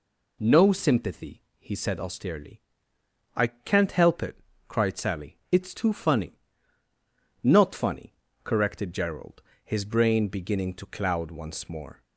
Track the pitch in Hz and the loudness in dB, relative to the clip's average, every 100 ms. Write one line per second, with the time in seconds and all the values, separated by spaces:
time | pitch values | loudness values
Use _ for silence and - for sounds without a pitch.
0 | _ _ _ _ 107 147 202 190 - 120 | _ _ _ _ 4 6 6 4 2 2
1 | 98 - 78 - _ _ - 98 - 90 | 0 -8 -14 -16 _ _ -8 -6 -4 -6
2 | 90 - 95 80 73 - _ _ _ _ | -8 -8 -8 -8 -12 -20 _ _ _ _
3 | _ _ _ - 120 _ - 202 196 - | _ _ _ -2 -2 _ 0 2 2 4
4 | 170 165 - - _ _ _ - 101 - | 4 4 -8 -8 _ _ _ 0 0 -2
5 | - 80 73 _ _ 185 185 - 226 208 | -6 -4 -8 _ _ 0 0 -2 -2 0
6 | - 127 90 _ _ _ _ _ _ _ | 0 0 0 _ _ _ _ _ _ _
7 | _ _ _ _ 117 190 190 - 104 76 | _ _ _ _ 6 6 6 0 -4 -4
8 | - _ _ _ - 110 104 - 95 85 | -14 _ _ _ -2 0 0 -2 -6 -4
9 | 85 76 - - _ _ _ 107 101 113 | -4 -6 -12 -20 _ _ _ -6 -2 2
10 | 113 110 104 98 95 98 92 - - - | 2 2 0 -4 -4 -2 -2 -6 -14 -4
11 | 95 87 80 80 80 - - 80 71 - | -2 -2 -4 -10 -10 -10 -10 -10 -10 -18
12 | _ | _